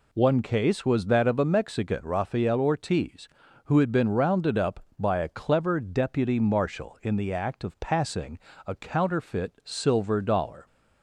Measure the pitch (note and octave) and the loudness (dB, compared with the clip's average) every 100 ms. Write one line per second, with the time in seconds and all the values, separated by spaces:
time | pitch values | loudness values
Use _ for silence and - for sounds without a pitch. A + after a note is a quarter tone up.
0 | _ - B2+ C3+ - A#2 B2+ G3+ C3 A#2 | _ 2 4 4 2 0 0 0 0 0
1 | F#2 A#2 A#2+ A#2+ D3 G3 A3 - F#2+ D2 | 2 2 2 0 2 0 0 -6 -4 -4
2 | D#2 F2+ G2+ A#2+ A#2 A#2+ C#3 D3+ - F3 | -2 -2 -2 0 0 2 0 -2 0 -2
3 | E2+ - - _ - - - D3 C3+ B2 | -2 -8 -20 _ -20 -20 2 4 6 4
4 | A#2 G#2+ D3 F#3+ D#3+ G#2+ F#2 - - - | 2 2 2 2 0 0 -2 -4 -20 -4
5 | G2+ F2+ E2 - - D#3 E3+ E3+ G#2 F2+ | 0 0 -2 -6 0 0 2 -4 -2 -2
6 | C3 - B2 A#2+ A2 G#2+ F#2 - - - | -2 0 0 2 2 2 0 -4 -16 -8
7 | A2 G#2 G2 F#2 G#2+ - G2 _ - E3 | -2 -2 -2 -4 -4 -6 -10 _ -2 -2
8 | C#3+ F#2+ D2 E2 - - - F#2+ - D#3 | -2 -6 -8 -14 -18 -16 -12 -12 -4 -2
9 | F#3 E3+ - F#2+ F2 _ - - C#3+ A#2+ | 0 -2 -4 -6 -6 _ -14 -2 0 2
10 | G#2 G#2+ G2+ G#2 D2+ - - _ _ _ | 2 -2 2 0 0 -10 -20 _ _ _